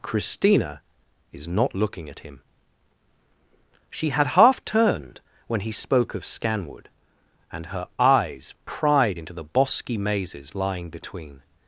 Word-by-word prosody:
Christina - - +1 0.5
is 75 +4 -11
not 105 +9 0
looking 95 -6 -3
at 70 - -14
him. 70 -1 -16 1.5
She 160 - -3
had 145 +1 +2
half 220 - +6
turned 215 - 0 0.3
when 115 -3 -2
he 110 +3 -5
spoke 120 +3 0
of - - -6
Scanwood, 110 -8 -4 0.6
and 80 0 -9
her - - -7
eyes - - +3
pried 135 - +2
into 85 +1 -11
the 80 -2 -10
bosky 125 - 0
mazes 100 -8 -4
lying 95 -3 -4
between. 75 -4 -11
100 Hz, 130 wpm, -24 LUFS, 80-125 Hz, 1.5 s, half